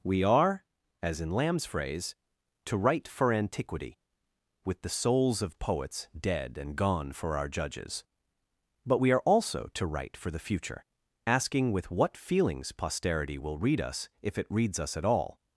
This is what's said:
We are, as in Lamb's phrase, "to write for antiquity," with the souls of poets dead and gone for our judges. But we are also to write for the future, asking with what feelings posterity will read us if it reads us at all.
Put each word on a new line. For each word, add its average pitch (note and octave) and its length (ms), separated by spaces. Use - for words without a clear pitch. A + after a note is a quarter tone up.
We F#2 200
are, D#3 420
as E2 200
in D#2+ 100
Lamb's D#3 340
phrase, D2+ 500
"to - 120
write B2+ 300
for B2 240
antiquity," G#2 680
with F#2 160
the F#2+ 80
souls B2+ 520
of F#2 180
poets - 480
dead D2 400
and C#2+ 180
gone E2 360
for D#2 260
our C#2+ 120
judges. - 540
But B2+ 140
we B2+ 140
are B2+ 100
also - 520
to G2 120
write D2 300
for - 160
the D#2 80
future, - 460
asking B2+ 460
with F#2+ 200
what G#2+ 260
feelings A#2 540
posterity D#2 680
will D2+ 220
read A#2+ 220
us C2 280
if - 160
it G2 120
reads G#2+ 300
us D2+ 160
at D#2+ 80
all. F#2 360